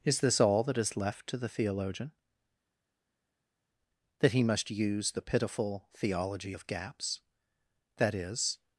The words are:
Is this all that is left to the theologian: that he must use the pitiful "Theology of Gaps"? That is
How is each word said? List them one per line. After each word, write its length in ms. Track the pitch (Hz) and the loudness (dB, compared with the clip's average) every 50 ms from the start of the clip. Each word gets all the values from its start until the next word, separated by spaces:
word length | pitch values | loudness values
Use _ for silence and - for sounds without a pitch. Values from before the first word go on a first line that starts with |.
| _ | _
Is 160 | 151 139 - | 0 2 4
this 220 | - 127 - - | 4 2 6 6
all 220 | 123 104 101 107 117 | 6 6 6 4 2
that 160 | 139 127 120 | 2 0 0
is 180 | 107 - - | -2 -2 -2
left 300 | 107 98 101 - - - | -2 -2 -2 -4 -6 -10
to 100 | - - | -10 -8
the 120 | 123 123 110 | -6 -6 -6
theologian: 600 | - - 113 101 98 98 98 98 92 - 120 151 _ _ _ _ _ _ _ _ _ _ _ _ _ _ _ _ _ _ _ _ _ _ _ _ _ _ _ _ _ _ _ _ _ _ _ _ _ _ _ _ _ _ | -2 -2 0 0 0 -2 -2 -4 -4 -6 -10 -10 _ _ _ _ _ _ _ _ _ _ _ _ _ _ _ _ _ _ _ _ _ _ _ _ _ _ _ _ _ _ _ _ _ _ _ _ _ _ _ _ _ _
that 140 | - 135 95 | 2 4 4
he 100 | 131 120 | 4 4
must 260 | 113 107 - - - | 4 2 0 -2 -6
use 440 | 110 101 110 104 101 104 104 - - | -2 -2 0 0 0 -2 -4 -4 -6
the 80 | 113 - | -6 -4
pitiful 680 | - - 120 117 104 - - 110 104 101 98 _ _ | 0 0 0 0 0 -2 -4 -4 -4 -4 -8 _ _
"Theology 600 | _ - - 107 92 87 90 95 101 92 95 98 | _ -4 -2 -2 0 -2 -2 -4 -6 -6 -8 -10
of 140 | 95 87 - | -10 -10 -10
Gaps"? 540 | - 104 87 90 110 - _ - - - - _ _ _ _ _ _ _ _ _ _ _ _ _ _ _ - | -8 -8 -8 -8 -10 -12 _ -8 -8 -8 -10 _ _ _ _ _ _ _ _ _ _ _ _ _ _ _ 0
That 160 | 120 107 104 | 0 0 0
is 440 | 98 87 90 110 - - - - _ _ _ _ | -4 -6 -6 -6 -4 -4 -4 -4 _ _ _ _